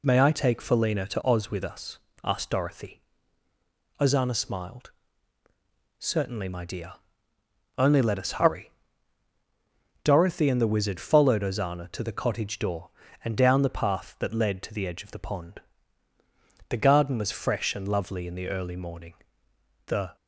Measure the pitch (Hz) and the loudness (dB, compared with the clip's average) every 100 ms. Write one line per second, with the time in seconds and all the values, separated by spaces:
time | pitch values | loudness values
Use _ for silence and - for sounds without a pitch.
0 | 135 127 143 156 131 113 - 120 110 104 | 4 4 4 4 0 0 0 2 2 0
1 | 95 - 131 117 - 135 85 - - - | -2 -2 2 2 0 -6 -6 -8 -16 -16
2 | _ _ 95 98 - 101 87 - 98 - | _ _ -4 -4 -2 -2 -2 -8 -16 -16
3 | _ _ _ _ _ _ _ _ _ _ | _ _ _ _ _ _ _ _ _ _
4 | 139 135 123 117 - 98 90 123 - _ | 2 2 0 -2 -4 -6 -6 -12 -20 _
5 | _ _ _ _ _ _ _ _ _ _ | _ _ _ _ _ _ _ _ _ _
6 | - 165 139 117 95 90 85 90 82 - | -4 -2 -2 -4 -6 -6 -8 -10 -10 -16
7 | _ _ _ _ _ _ _ - 135 147 | _ _ _ _ _ _ _ 2 4 6
8 | 113 98 - - 165 - - _ _ _ | 4 0 -4 2 2 2 -12 _ _ _
9 | _ _ _ _ _ _ _ _ _ _ | _ _ _ _ _ _ _ _ _ _
10 | - 147 180 - 147 127 113 107 101 90 | 4 6 4 2 2 4 2 2 0 -4
11 | - 151 139 107 98 95 90 87 85 - | 4 6 6 4 0 -2 -4 -6 -10 -6
12 | 104 - 123 113 104 - 104 82 - _ | -6 -2 -2 -2 -6 -2 -2 -2 -10 _
13 | - - 117 110 127 135 139 - 104 95 | -20 -10 -6 4 4 4 2 0 -2 -2
14 | - - 110 113 107 95 - 107 92 87 | -6 -8 -4 0 0 -2 -8 -6 -6 -6
15 | - - - 92 85 - _ _ _ _ | -12 -10 -8 -8 -10 -16 _ _ _ _
16 | _ _ _ _ _ _ - 117 135 147 | _ _ _ _ _ _ -8 2 4 4
17 | 139 123 104 - - 107 - 104 98 101 | 4 -2 -2 -4 -4 -2 -4 -4 -2 -2
18 | 90 92 87 90 90 95 90 90 87 85 | -2 -6 -6 -6 -4 -4 -4 -6 -8 -10
19 | 82 - _ _ _ _ _ _ - 104 | -14 -20 _ _ _ _ _ _ -4 -4
20 | 92 - | -4 -10